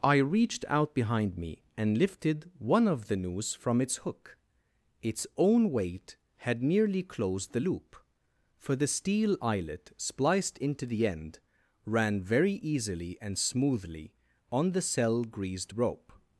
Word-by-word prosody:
"I 140 Hz, +2 st, +7 dB
reached 220 Hz, -, +3 dB
out 150 Hz, +1 st, +1 dB
behind 110 Hz, -6 st, 0 dB
me 85 Hz, -2 st, -9 dB
and 110 Hz, 0 st, +1 dB
lifted 175 Hz, -4 st, 0 dB
one 220 Hz, +1 st, +4 dB
of 125 Hz, -, -1 dB
the 105 Hz, -, 0 dB
noose 95 Hz, +3 st, -3 dB
from 120 Hz, 0 st, +1 dB
its 130 Hz, -, 0 dB
hook. -, -, -10 dB, 0.6 s
Its 110 Hz, 0 st, -3 dB
own 215 Hz, +4 st, +6 dB
weight 90 Hz, -, -4 dB, 0.2 s
had 120 Hz, 0 st, -2 dB
nearly 190 Hz, +6 st, +3 dB
closed 95 Hz, -, -4 dB
the -, -, 0 dB
loop, -, -, -3 dB, 0.6 s
for 140 Hz, -2 st, -2 dB
the 145 Hz, -, +2 dB
steel 195 Hz, +8 st, +2 dB
eyelet 100 Hz, -9 st, -3 dB
spliced 185 Hz, +7 st, +1 dB
into 140 Hz, -1 st, -3 dB
the 115 Hz, -1 st, +1 dB
end 80 Hz, -5 st, -7 dB, 0.4 s
ran 105 Hz, -2 st, +1 dB
very 155 Hz, -, +3 dB
easily 105 Hz, -, -4 dB
and 100 Hz, -3 st, -7 dB
smoothly 100 Hz, -, -1 dB, 0.4 s
on 180 Hz, +5 st, +2 dB
the 185 Hz, -, +1 dB
cell 120 Hz, -8 st, +2 dB
greased 95 Hz, -4 st, -7 dB
rope. 120 Hz, +5 st, -3 dB
120 Hz, 145 wpm, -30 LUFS, 100-160 Hz, 0.6 s, I